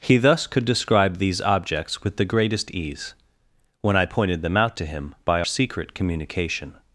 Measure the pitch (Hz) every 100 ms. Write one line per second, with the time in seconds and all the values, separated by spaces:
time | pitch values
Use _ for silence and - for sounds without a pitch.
0 | - 127 135 160 - 139 117 117 - 107
1 | 98 90 98 92 - 98 85 78 82 -
2 | 101 - 95 113 110 107 - 92 78 71
3 | - - _ _ _ _ _ _ 104 98
4 | 90 - 98 87 82 98 113 - 78 76
5 | 73 - - 85 85 - 127 - 82 -
6 | 92 82 76 - 85 - 69 - _